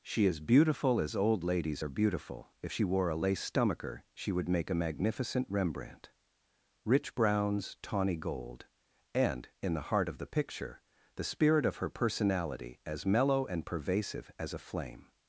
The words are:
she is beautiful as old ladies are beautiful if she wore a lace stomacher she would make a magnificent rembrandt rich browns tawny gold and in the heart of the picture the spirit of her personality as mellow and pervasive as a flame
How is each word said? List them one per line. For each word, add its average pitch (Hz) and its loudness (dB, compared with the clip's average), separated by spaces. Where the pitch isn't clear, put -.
she - 2
is 85 2
beautiful 127 4
as 80 -2
old 104 2
ladies 80 0
are 76 -4
beautiful 82 -2
if 87 -6
she 107 0
wore 92 2
a 80 0
lace 98 0
stomacher 82 -2
she - -6
would 87 0
make 85 2
a 92 0
magnificent 92 -2
rembrandt 78 -4
rich 135 0
browns 104 2
tawny 95 0
gold 65 -6
and 82 0
in 92 0
the 76 -2
heart 98 2
of 76 -6
the - -6
picture - -6
the - -6
spirit 151 2
of 98 0
her 87 -2
personality 85 -2
as 78 -4
mellow 135 2
and 87 -4
pervasive 87 -2
as 80 -6
a 80 -6
flame 62 -8